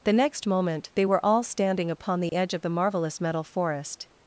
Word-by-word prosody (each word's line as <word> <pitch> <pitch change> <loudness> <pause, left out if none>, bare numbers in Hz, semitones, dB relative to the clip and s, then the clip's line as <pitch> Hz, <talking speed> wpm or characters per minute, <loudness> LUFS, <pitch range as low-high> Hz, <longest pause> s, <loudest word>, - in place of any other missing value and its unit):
The 210 - +3
next 260 0 +2
moment 180 -5 0
they 195 - +4
were 195 -1 +3
all 220 +3 +5
standing 190 -7 -1
upon 180 +3 -2
the 170 -1 -2
edge 185 0 0
of 175 - -3
the 175 - -3
marvelous 170 -3 -1
Metal 165 -2 -2
Forest. 155 -4 -4
180 Hz, 210 wpm, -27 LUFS, 165-195 Hz, -, all